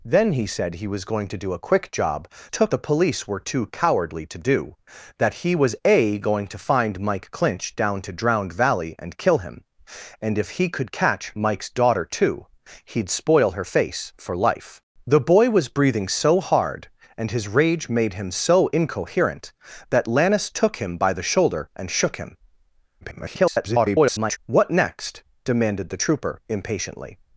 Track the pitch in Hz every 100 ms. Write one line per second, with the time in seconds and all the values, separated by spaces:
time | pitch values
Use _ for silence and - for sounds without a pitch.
0 | 117 170 226 135 101 - 90 87 104 101
1 | 92 110 98 98 95 90 - 190 - -
2 | 87 73 - - - - 214 127 - 151
3 | 180 - - 98 - 135 104 - 170 120
4 | 85 85 78 - 120 123 71 - _ -
5 | - _ - - 175 175 131 107 - 202
6 | 110 104 104 104 101 - - 135 110 95
7 | 104 98 - - 165 87 - - 107 98
8 | 95 87 117 110 95 87 127 107 82 -
9 | 85 - 185 151 85 58 _ _ - -
10 | - - 110 104 98 - 180 - 123 -
11 | 175 101 - 107 107 101 - - 123 101
12 | 82 - 190 82 - _ - - - 120
13 | 98 - - 156 107 87 90 156 82 -
14 | - _ - 90 110 - - - _ -
15 | - 147 131 185 247 214 135 - 139 110
16 | 95 - 147 180 - 143 82 - - _
17 | _ - 110 117 101 113 165 165 - 117
18 | 113 92 98 - - 180 151 160 165 -
19 | 85 - 131 71 - _ - - - 123
20 | - 123 180 202 - - 214 - 95 87
21 | 95 90 85 - 170 82 76 - 92 -
22 | 175 - 87 - - _ _ _ _ _
23 | - - - - 175 - - 117 107 170
24 | 139 - 110 - - 127 208 175 113 -
25 | - - _ _ - 117 110 98 85 92
26 | - 147 85 - - 107 - 98 - 52
27 | - - _